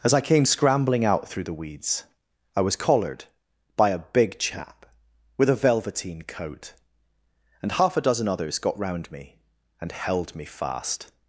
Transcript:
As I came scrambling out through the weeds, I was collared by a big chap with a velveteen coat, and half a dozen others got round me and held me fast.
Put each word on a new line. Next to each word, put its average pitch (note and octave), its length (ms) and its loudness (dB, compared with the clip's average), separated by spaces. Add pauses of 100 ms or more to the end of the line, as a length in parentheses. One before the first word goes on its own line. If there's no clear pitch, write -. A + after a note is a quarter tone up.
As B2 120 4
I C3+ 60 4
came D3 260 4
scrambling C3 580 2
out G2 240 2
through F#2+ 160 -6
the E2+ 100 -6
weeds, D#2 520 -8 (500)
I G2+ 60 2
was F#2+ 160 0
collared F#2+ 480 0 (500)
by G#2 140 6
a F2 100 -2
big G2+ 400 2
chap - 460 -8 (520)
with C3+ 120 4
a C3 60 4
velveteen G2+ 680 0
coat, - 520 -12 (880)
and G#2 120 -4
half F3+ 240 2
a D3 40 0
dozen A#2 240 0
others E2+ 340 -4
got G2+ 200 -2
round F2+ 320 -6
me C#2+ 280 -16 (420)
and E2 100 -8
held F2+ 440 -4
me D2+ 100 -10
fast. - 680 -8 (160)